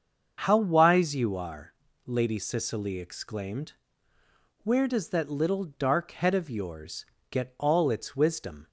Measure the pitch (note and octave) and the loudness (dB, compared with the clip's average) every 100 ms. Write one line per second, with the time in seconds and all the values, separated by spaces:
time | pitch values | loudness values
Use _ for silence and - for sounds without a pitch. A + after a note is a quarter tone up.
0 | _ _ _ - - G#3+ G3+ D#3+ E3 F3+ | _ _ _ -8 2 2 4 6 8 6
1 | E3 C#3+ A2+ F#2+ F2 D2+ D2 _ _ _ | 2 0 0 -2 -6 -10 -16 _ _ _
2 | - A#2+ A#2 G#2+ - A#2 - A2 G2+ F#2 | -4 0 0 -2 -4 -6 -4 -4 -4 -6
3 | F2 - - G#2+ G2 A2+ D#3+ _ _ _ | -8 -14 -10 -8 -6 -8 -10 _ _ _
4 | _ _ _ _ _ _ G#3 B3+ C4+ A#3+ | _ _ _ _ _ _ 0 0 2 -2
5 | E3+ F3 D3 C#3+ E3 G3 F3 - D#3+ D#3 | -2 -4 -2 -2 0 -2 -4 -2 0 0
6 | - - F3+ F#3+ D#3 A2 F#2 D#2+ D#2 - | -2 -2 0 0 -2 -6 -6 -8 -12 -14
7 | - _ _ B2+ B2+ - D3 E3+ D3+ A2 | -16 _ _ -4 -4 -4 2 4 2 0
8 | - C3+ D#3+ D#3+ F#2+ D2+ D2 | -4 0 0 0 -10 -12 -18